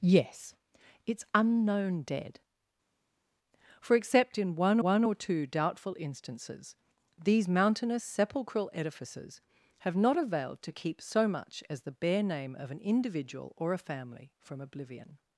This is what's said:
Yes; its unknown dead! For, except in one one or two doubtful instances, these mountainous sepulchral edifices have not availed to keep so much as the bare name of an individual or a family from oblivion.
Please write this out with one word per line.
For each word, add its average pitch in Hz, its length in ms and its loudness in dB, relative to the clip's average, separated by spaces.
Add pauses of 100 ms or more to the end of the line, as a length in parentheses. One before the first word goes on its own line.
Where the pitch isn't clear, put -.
Yes; 180 540 4 (500)
its 226 180 -4 (100)
unknown 208 680 2
dead! - 380 -8 (1400)
For, 233 160 4
except 247 400 4
in 185 180 0
one 190 240 4
one 202 240 4
or 220 120 2
two 160 320 -2
doubtful 160 520 -2
instances, - 760 -12 (420)
these 202 300 2
mountainous 214 560 2
sepulchral 214 680 -2
edifices 135 680 -8 (400)
have 175 160 -2
not 247 220 4
availed 151 440 -4
to 160 100 -10
keep - 280 -6
so - 260 2
much 170 440 -6
as 147 120 -8
the 143 100 -10
bare 175 300 0
name 139 340 -4
of 127 140 -10
an 143 100 -10
individual 165 760 -2
or 165 160 -2
a 185 60 -2
family 131 640 -12
from 135 200 -14
oblivion. 135 580 -14 (200)